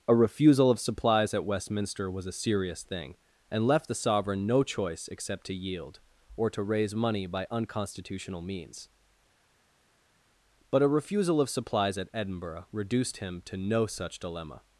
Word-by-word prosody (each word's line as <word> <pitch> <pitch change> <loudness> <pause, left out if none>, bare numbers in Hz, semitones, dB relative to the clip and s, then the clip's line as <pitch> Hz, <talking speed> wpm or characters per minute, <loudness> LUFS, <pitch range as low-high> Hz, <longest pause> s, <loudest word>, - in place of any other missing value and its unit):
A 115 - +8
refusal 130 +4 +8
of 115 - +1
supplies 110 -1 +3
at - - -1
Westminster 100 -1 -3
was 95 0 -7
a 95 - -6
serious 95 -3 -1
thing, - - -9 0.4
and 110 +2 +1
left 155 +3 +4
the - - -3
Sovereign 100 -3 +1
no 130 +4 +5
choice 95 -10 -4
except - - -7
to - - -6
yield, 95 -2 -8 0.4
or 115 0 +1
to 105 - -4
raise 105 0 0
money 110 -4 0
by 95 +1 -4
unconstitutional 100 -5 -6
means, 90 -2 -10 1.8
But 135 - +6
a 140 - +8
refusal 165 +3 +2
of 140 - +3
supplies 105 -6 0
at 95 -3 -5
Edinburgh 90 -5 -7
reduced 110 +4 -1
him 90 -4 -8
to 105 -1 -11
no 110 +4 +1
such 95 -5 -7
dilemma. 85 -7 -10
105 Hz, 160 wpm, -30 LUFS, 95-115 Hz, 1.8 s, A